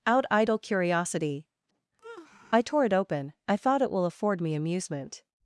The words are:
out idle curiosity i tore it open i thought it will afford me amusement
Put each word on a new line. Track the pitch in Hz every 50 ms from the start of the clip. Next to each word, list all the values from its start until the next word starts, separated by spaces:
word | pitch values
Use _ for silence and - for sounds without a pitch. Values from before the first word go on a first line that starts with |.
| _
out | 220 233 262 262 -
idle | 208 214 220 226 220
curiosity | 220 - - 214 190 180 175 175 170 175 - - 170 170 147 143 143 156 _ _ _ _ _ _ _ _ _ _ _ 453 453 466 370 320 - - - - -
i | - 226
tore | 233 - 294 302 269
it | 214 196
open | 190 196 - 165 143 139 147 - _ _
i | - 196
thought | 208 - 262 269 277
it | 269 -
will | - 190 180
afford | 170 - - 214 208 202 175
me | 175 160 156
amusement | 147 151 165 175 185 - - 156 139 131 - - - _ _ _ _ _